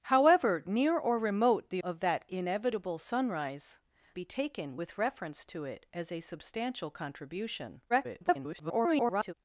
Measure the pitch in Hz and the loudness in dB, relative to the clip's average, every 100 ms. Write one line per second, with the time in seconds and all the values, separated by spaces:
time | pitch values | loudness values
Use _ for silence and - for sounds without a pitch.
0 | - 262 294 349 233 165 165 214 294 339 | 4 6 8 8 6 2 0 2 2 2
1 | - 233 220 202 240 208 - 185 170 165 | 2 2 2 4 4 4 0 -4 -4 -2
2 | 180 156 - 185 180 202 240 208 185 165 | 0 0 -4 -4 -2 0 -2 -2 -4 -6
3 | - 247 254 165 143 143 - - _ _ | -4 -2 -2 -2 -4 -6 -12 -18 _ _
4 | _ 185 180 - 285 240 143 131 170 - | _ -12 -8 -4 -4 -4 -8 -6 -8 -2
5 | 233 - 156 147 - 170 139 113 _ 175 | -2 -2 -10 -10 -12 -8 -8 -10 _ -10
6 | 165 170 - 156 - 226 240 247 156 - | -8 -8 -8 -12 -10 -6 -6 -6 -8 -8
7 | 147 - 143 175 220 - 120 101 _ 254 | -10 -10 -10 -8 -6 -8 -10 -14 _ 0
8 | 127 - - - 269 - 151 - 349 302 | 0 -2 0 0 -2 -6 -2 2 4 4
9 | 240 190 214 - | 2 0 -4 -8